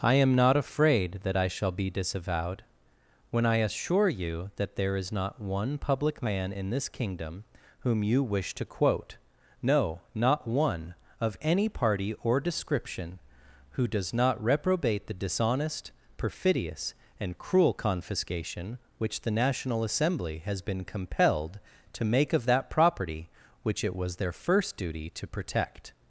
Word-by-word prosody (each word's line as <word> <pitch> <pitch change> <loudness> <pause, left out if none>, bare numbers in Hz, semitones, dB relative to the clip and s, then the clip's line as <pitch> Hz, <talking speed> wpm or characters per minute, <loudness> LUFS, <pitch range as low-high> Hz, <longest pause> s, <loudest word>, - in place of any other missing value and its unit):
I 120 +3 +6
am 135 -1 +6
not 125 +2 +7
afraid 135 - +3
that 95 -1 -1
I 95 0 +3
shall 95 +2 -1
be 95 +1 -3
disavowed, 90 -1 -3 0.7
when 120 0 +2
I 115 -1 +4
assure 175 - +2
you 85 - -4
that 100 - -4
there 95 0 0
is 95 -2 -3
not 100 -2 -3
one 105 +7 -2
public 145 +1 0
man 95 -4 -1
in 100 0 -5
this 135 +3 -1
kingdom, 90 -5 -6 0.4
whom 115 -4 +1
you 120 +7 +3
wish 100 -7 -2
to - - -4
quote, - - 0 0.4
no, 80 +1 +2
not 125 +4 +3
one, 90 - 0 0.3
of 110 -4 -1
any 175 +9 +2
party 105 - 0
or 120 +3 +3
description, 120 - -3 0.5
who 125 - +1
does 105 -6 -2
not 125 -1 +2
reprobate 140 - +2
the 110 - -6
dishonest, 115 - -1 0.3
perfidious, - - -1 0.2
and 90 -1 -5
cruel 185 -3 +4
confiscation 90 +1 -3 0.2
which 110 -1 -2
the 115 - -2
National 120 0 +1
Assembly 110 - 0
has 100 -2 -3
been 95 -1 -4
compelled 90 -2 +1 0.3
to - - -4
make 130 +6 +3
of 120 - +2
that 125 +2 +3
property 90 - +2 0.3
which - - -1
it 90 - -1
was 90 -1 -3
their 90 -2 -2
first 190 - +1
duty 80 -3 -6
to - - -8
protect. - - -4
105 Hz, 150 wpm, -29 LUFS, 95-130 Hz, 0.7 s, not